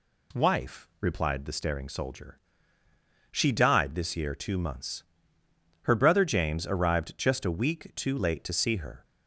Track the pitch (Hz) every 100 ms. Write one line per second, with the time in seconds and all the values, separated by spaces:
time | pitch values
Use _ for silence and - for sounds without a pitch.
0 | _ _ _ 120 160 185 64 - - _
1 | 92 - 78 69 71 - 82 69 67 -
2 | 67 67 71 - _ _ _ _ _ _
3 | _ _ _ - 147 117 127 127 71 78
4 | 82 85 73 71 - 95 82 64 - -
5 | _ _ _ _ _ _ _ _ - 113
6 | 143 180 180 104 78 80 82 92 87 85
7 | 80 - 131 131 92 85 131 165 - -
8 | 135 135 90 80 - 87 113 107 67 58
9 | _ _